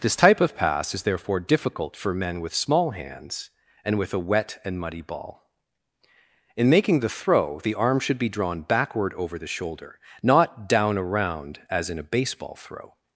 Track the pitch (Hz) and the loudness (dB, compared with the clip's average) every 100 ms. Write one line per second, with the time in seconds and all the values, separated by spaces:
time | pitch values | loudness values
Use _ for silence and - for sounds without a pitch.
0 | 113 - 180 214 170 - 82 73 78 98 | -2 6 6 6 2 2 0 0 -4 -4
1 | - 92 - 95 87 151 123 - 78 - | -2 -4 -2 -4 2 0 0 -4 -8 -4
2 | 101 92 90 87 82 - - 156 165 92 | -4 -2 -4 -6 -6 -6 0 0 0 -6
3 | 69 65 69 - - _ _ _ 104 104 | -12 -14 -12 -14 -14 _ _ _ -2 -2
4 | 92 98 87 104 107 - 98 90 82 82 | -2 -4 0 0 0 -10 -6 -6 -6 -8
5 | 78 - - - _ _ _ _ _ _ | -8 -10 -10 -16 _ _ _ _ _ _
6 | _ _ _ _ _ - 123 170 214 156 | _ _ _ _ _ 2 6 6 6 2
7 | 113 - - 147 76 73 110 104 117 131 | 2 -4 2 2 2 -4 -4 0 2 2
8 | - 127 120 101 92 85 78 113 135 113 | 0 -2 -2 -2 -2 -4 0 0 0 -2
9 | 95 - 87 85 80 - 87 80 71 - | -4 -2 -6 -6 -8 -6 -8 -8 -14 -20
10 | - - 120 147 165 - 101 117 104 101 | -20 -2 6 6 4 -2 2 4 4 0
11 | 90 104 92 78 71 73 - 92 85 82 | 0 0 0 -2 -8 -14 -4 -4 -2 -6
12 | 76 117 131 - 71 - - - - _ | -2 -2 -2 -6 -12 -14 -14 -16 -16 _
13 | _ | _